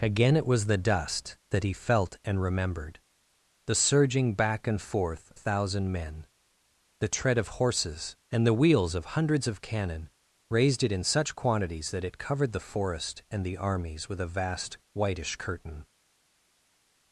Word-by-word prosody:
Again 115 Hz, +6 st, +5 dB
it 155 Hz, -5 st, +2 dB
was 120 Hz, -5 st, +3 dB
the 105 Hz, -2 st, +2 dB
dust 90 Hz, -, -1 dB
that -, -, +1 dB
he 100 Hz, -2 st, 0 dB
felt 105 Hz, -1 st, +1 dB
and 100 Hz, -3 st, -1 dB
remembered. 90 Hz, -4 st, -3 dB, 0.7 s
The -, -, +1 dB
surging 135 Hz, -4 st, +5 dB
back 110 Hz, +2 st, +1 dB
and 110 Hz, -5 st, -1 dB
forth 85 Hz, -8 st, -4 dB
thousand 100 Hz, -2 st, -1 dB
men, 80 Hz, -3 st, -7 dB, 0.7 s
the -, -, 0 dB
tread 125 Hz, -2 st, +2 dB
of 115 Hz, +1 st, -2 dB
horses 90 Hz, -10 st, 0 dB
and 115 Hz, -1 st, +3 dB
the 115 Hz, -2 st, +5 dB
wheels 135 Hz, -, +5 dB
of 85 Hz, -2 st, -4 dB
hundreds 155 Hz, -, +1 dB
of 105 Hz, -5 st, -3 dB
cannon 85 Hz, -8 st, -5 dB, 0.4 s
raised 125 Hz, +2 st, +4 dB
it 120 Hz, -5 st, +2 dB
in 90 Hz, -1 st, -2 dB
such 150 Hz, +5 st, +2 dB
quantities 95 Hz, -, -1 dB
that 95 Hz, -2 st, -5 dB
it 90 Hz, -, -6 dB
covered 140 Hz, -4 st, -1 dB
the -, -, -6 dB
forest 90 Hz, -6 st, -4 dB
and 100 Hz, -3 st, -4 dB
the 90 Hz, 0 st, -5 dB
armies 90 Hz, -5 st, -4 dB
with 100 Hz, -2 st, -7 dB
a 85 Hz, -1 st, -5 dB
vast 90 Hz, -2 st, -4 dB, 0.2 s
whitish 95 Hz, -7 st, -2 dB
curtain. 80 Hz, -3 st, -9 dB
100 Hz, 160 wpm, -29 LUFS, 90-120 Hz, 0.7 s, Again